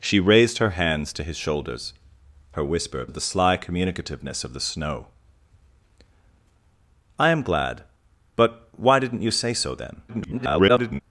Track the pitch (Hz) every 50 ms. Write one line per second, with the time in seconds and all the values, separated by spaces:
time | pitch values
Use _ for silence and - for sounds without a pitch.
0 | - - 104 101 90 98 107 113 120 113 - - 117 104 85 87 85 82 78 76
1 | 73 - - - 76 85 78 - - - 76 73 - - 60 62 - - - _
2 | _ - - _ _ - _ - _ _ - - 76 71 78 - - - - 65
3 | 60 57 - - - - - 92 90 90 92 90 - - 87 90 92 92 90 -
4 | - - 76 65 - 69 67 - - 62 62 67 - - - 85 76 76 71 58
5 | 57 - _ _ _ _ _ _ _ _ _ _ _ _ _ _ _ _ _ _
6 | - _ _ _ _ _ _ _ _ _ _ _ _ _ _ _ _ _ _ _
7 | _ _ _ - 151 160 165 156 131 - 87 76 67 64 60 - - _ _ _
8 | _ _ _ _ _ _ _ - 117 113 117 - - _ - - 104 123 135 135
9 | 131 123 120 110 98 113 104 - - 120 117 - - 69 64 - 62 - - -
10 | - - - 110 95 - - 127 127 - 71 - - 101 123 123 - 113 - -
11 | _ _